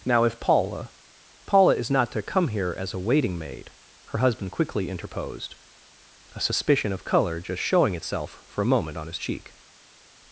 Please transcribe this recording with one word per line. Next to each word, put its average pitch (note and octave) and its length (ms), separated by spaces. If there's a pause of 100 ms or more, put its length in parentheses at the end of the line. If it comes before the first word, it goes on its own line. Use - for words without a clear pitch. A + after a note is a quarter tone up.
"Now A#2+ 200
if A#2 160
Paula" G2+ 520 (540)
"Paula F#3+ 300
is A#2 160
not C3+ 220
to G#2+ 80
come F3+ 260
here G2 300
as F#2+ 160
a F#2+ 60
waiting G#2+ 380
maid," C2+ 340 (340)
her - 140
husband A#2 320
quickly - 380
interposed, D2 680 (800)
a - 60
suspicion - 520
of F#2+ 120
color F#2 360
just F2+ 220
showing D3 320
itself E2 540
for - 140
a G2+ 40
moment G2 320
on D#2 100
his E2 100
cheek. - 360 (800)